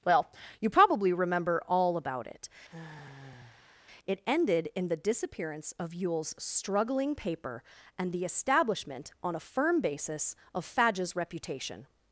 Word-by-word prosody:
Well, - - +5 0.3
you 220 - +1
probably 220 - +7
remember 175 -1 +1
all 180 -1 +3
about 130 -8 -4
it. - - -13 1.6
It 195 0 -2
ended 235 - +3
in 180 -2 -2
the 165 - 0
disappearance 160 - -4
of 170 -1 -7
Yule's 165 -4 -3
struggling 265 +8 0
paper, 160 - -7 0.3
and 180 -1 -3
the 180 +1 -3
establishment 270 - +1
on 175 -2 -2
a 160 - -5
firm 320 +5 +2
basis 150 - -3 0.2
of 180 -3 -4
Fadge's 200 -8 +2
reputation. 170 -6 -6
180 Hz, 130 wpm, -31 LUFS, 165-220 Hz, 1.6 s, probably